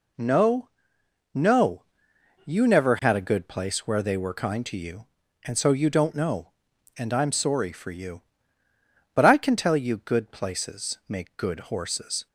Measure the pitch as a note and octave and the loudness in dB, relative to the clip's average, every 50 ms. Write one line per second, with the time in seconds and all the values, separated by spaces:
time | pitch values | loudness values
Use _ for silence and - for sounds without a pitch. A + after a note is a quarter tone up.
0 | _ _ _ - A#2 A#2+ C3 D#3+ G#3 A3+ A#3+ B3+ - _ _ _ _ _ _ _ | _ _ _ -6 0 2 4 4 4 4 2 -2 -6 _ _ _ _ _ _ _
1 | _ _ _ _ _ _ _ C3 D3+ G3+ B3 B3+ G3+ G2+ E2+ - _ _ _ _ | _ _ _ _ _ _ _ 0 2 4 4 4 4 2 0 -8 _ _ _ _
2 | _ _ _ _ _ _ _ _ _ C#3+ D3+ G3+ B3+ A#3+ G#3 D#3 C3 C3 A#2+ - | _ _ _ _ _ _ _ _ _ -4 -2 0 4 6 6 6 6 4 2 4
3 | - B2 G2+ G2+ F#2+ - A2 F#2+ - - - F#2 F#2+ G2 - - - - A2 G#2 | 4 2 2 2 0 0 -2 -2 -2 -6 -8 -6 -6 -4 -6 -6 -4 -2 -2 -2
4 | G#2 G#2 F#2+ F#2+ F#2 F#2 F2+ - - G#2 G2+ A#2 A#2+ - - F#2+ E2+ E2+ E2+ G#2 | 0 -2 -2 -2 -4 -6 -6 -6 -6 -4 -4 -4 -6 -6 -8 -8 -8 -10 -12 -14
5 | A2+ _ _ _ _ _ _ _ - - B2 - - D3 C#3 C3 D3+ D3+ C#3 D#3+ | -18 _ _ _ _ _ _ _ -10 -6 -6 0 2 2 2 4 2 2 2 2
6 | D3+ D#3+ - D3 D#3 E3+ A#2+ F2 E2 _ _ _ _ _ _ _ _ _ _ - | 0 2 -2 -4 -2 -2 -4 -4 -8 _ _ _ _ _ _ _ _ _ _ -8
7 | A#2+ A2 A#2+ B2+ D3 D3 C3+ - - D3 C#3 C3+ G#2 F2+ F2+ - - F#2+ F2 F2 | -6 -2 0 0 0 0 -2 -2 -2 -2 -2 -2 -4 -4 -8 -12 -12 -12 -10 -10
8 | F#2 F#2 E2+ E2+ _ _ _ _ _ _ _ _ _ _ _ _ _ _ _ _ | -10 -10 -12 -14 _ _ _ _ _ _ _ _ _ _ _ _ _ _ _ _
9 | _ _ _ C3 C3+ F#3+ C4+ D4+ - C#4 B3 - - F3+ D#3+ D3 B2+ A#2+ A2+ G2+ | _ _ _ 6 8 8 6 6 4 0 0 2 2 2 2 2 2 0 -2 -4
10 | _ - A#2+ A#2 G#2+ _ - - G#2 F#2+ F2+ - - - F2+ G2 - - - _ | _ 0 0 0 0 _ -10 -8 -6 -6 -6 -8 -10 -10 -12 -12 -10 -10 -10 _
11 | _ - G#2+ F#2 F2 _ _ - - F#2+ E2+ D#2 - - A#2+ F#2+ E2+ - - - | _ -8 -8 -8 -8 _ _ -6 -6 -4 -4 -6 -8 -8 -6 -6 -6 -6 -8 -8
12 | - - - - - _ | -8 -8 -10 -10 -8 _